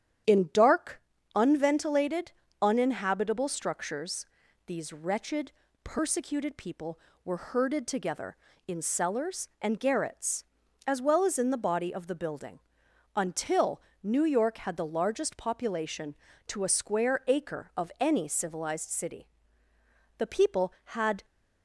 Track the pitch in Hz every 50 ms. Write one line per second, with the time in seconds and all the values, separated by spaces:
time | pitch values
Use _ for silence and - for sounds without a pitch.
0 | _ _ _ _ _ - 208 196 185 156 _ 214 220 262 330 349 - - - -
1 | _ _ _ _ _ _ _ 208 226 269 302 285 269 285 294 294 - 311 294 285
2 | 285 285 320 339 349 - _ _ _ _ _ _ 208 208 214 240 247 262 247 196
3 | 202 190 196 190 214 196 220 220 269 285 - - - 190 156 - - - 160 143
4 | 156 190 - - - _ _ _ _ _ _ _ _ - 175 165 156 - 160 151
5 | 156 175 196 226 - - 302 294 285 277 _ _ _ _ _ _ _ - - 320
6 | 320 - - 349 262 - 294 294 277 294 - - - 180 160 - 160 165 160 _
7 | _ _ _ _ _ 180 180 175 - - - 247 254 269 294 302 240 - - 247
8 | - 170 151 - - 95 - _ _ _ _ _ _ - 175 165 156 - - -
9 | 175 175 202 247 302 370 370 - - _ _ _ - 214 220 - - 269 277 220
10 | 160 - - _ - - - - - _ _ _ _ _ _ _ - 269 277 254
11 | 247 294 302 349 381 381 - - 247 254 269 247 202 180 170 175 175 175 - 196
12 | 175 170 185 160 175 160 151 139 135 117 87 - _ _ _ _ _ _ _ _
13 | _ _ _ 208 190 185 170 - - - 359 370 262 - 147 - _ _ _ _
14 | - 196 226 277 311 320 285 240 220 226 220 - - 196 175 175 170 151 160 160
15 | 175 208 226 - 311 - - - - 226 226 - 247 220 185 165 160 156 - -
16 | 160 147 143 - _ - - _ _ - - 208 196 180 - - - - 202 214
17 | 233 247 269 - _ - 262 294 294 - 160 - - - _ - 170 165 - _
18 | 254 311 311 220 156 147 - - - 165 160 160 160 156 156 160 - - - -
19 | 185 160 - - - _ _ _ _ _ _ _ _ _ _ _ _ _ _ _
20 | _ _ _ - - - - - 392 403 - 185 185 180 - _ _ - - 240
21 | 220 220 214 196 _ _ _ _ _ _ _ _